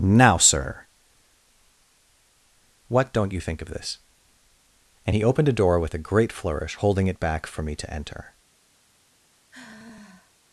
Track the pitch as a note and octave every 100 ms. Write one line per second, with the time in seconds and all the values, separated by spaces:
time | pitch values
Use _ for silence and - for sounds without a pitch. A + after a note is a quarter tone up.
0 | F#2+ A2 B2 G#2+ - C#2+ C2+ - - _
1 | _ _ _ _ _ _ _ _ _ _
2 | _ _ _ _ _ _ _ _ _ A#2+
3 | C3 A2+ G2+ F#2+ - D#2+ D2+ D2+ - -
4 | _ _ _ _ _ _ _ _ _ _
5 | - G#2+ A2 A#2 D3 A2+ F#2 F2 D#2+ E2+
6 | D#2 G2+ A2+ - F#2 D2 E2 - G#2 G2
7 | F#2+ - E2 D#2 - - D#2 D2+ - D2+
8 | C#2+ - - _ _ _ _ _ _ _
9 | _ _ _ _ _ C4 A#3 A3 A3+ G#3+
10 | G3+ F#3 _ _ _